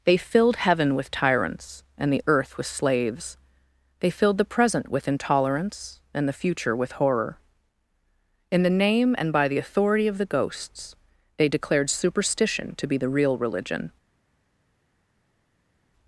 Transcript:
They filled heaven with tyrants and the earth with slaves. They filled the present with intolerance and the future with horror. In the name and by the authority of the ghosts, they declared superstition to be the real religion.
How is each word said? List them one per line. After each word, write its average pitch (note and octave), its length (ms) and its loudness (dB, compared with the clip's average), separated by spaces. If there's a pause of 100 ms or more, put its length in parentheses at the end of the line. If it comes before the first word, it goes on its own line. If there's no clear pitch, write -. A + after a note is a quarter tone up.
They F3+ 140 4
filled A#3 400 2
heaven D#3+ 380 2
with C3+ 160 -6
tyrants - 720 -2 (140)
and C#3+ 140 -2
the C#3 140 -2
earth C#3 320 0
with - 80 -6
slaves. B2 720 -4 (640)
They F3+ 100 0
filled G3 300 2
the G#3 60 2
present A#3 440 0
with C3+ 180 -4
intolerance C#3 920 -2 (120)
and C#3+ 140 -2
the C#3 120 -6
future E3 360 -2
with B2 180 -4
horror. C3 460 -2 (1120)
In F3+ 120 4
the F3+ 60 4
name G#3+ 480 2
and D#3+ 140 -2
by D3 160 2
the C3+ 120 0
authority G#3 480 0
of G3 100 -4
the G3+ 80 -2
ghosts, - 680 -6 (420)
they D3+ 120 4
declared C#3+ 400 0
superstition - 840 -2
to - 120 -6
be C#3 100 0
the B2+ 120 -2
real C#3 280 2
religion. G#2+ 540 -4 (2250)